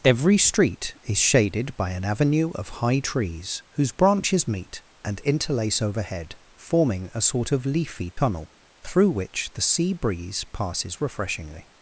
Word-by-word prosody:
Every 140 - +6
street - - +3
is 100 -3 0
shaded 115 +2 +3
by 95 -3 -3
an 95 +1 -6
avenue 150 +10 +1
of - - -10
high 120 +3 +2
trees, 95 -10 -4
whose 140 -3 0
branches 190 - +3
meet 100 -6 -7 0.2
and 100 -2 -5
interlace 140 -8 0
overhead, 95 -6 -5 0.2
forming 115 - 0
a - - -3
sort 120 +4 +2
of 135 -2 -1
leafy 140 - -3
tunnel, 85 -2 -3 0.3
through 195 +2 +3
which 95 - -4
the - - -6
sea 175 +3 +3
breeze 100 - -4
passes - - -5
refreshingly. 80 0 -6
115 Hz, 145 wpm, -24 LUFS, 95-150 Hz, 0.3 s, Every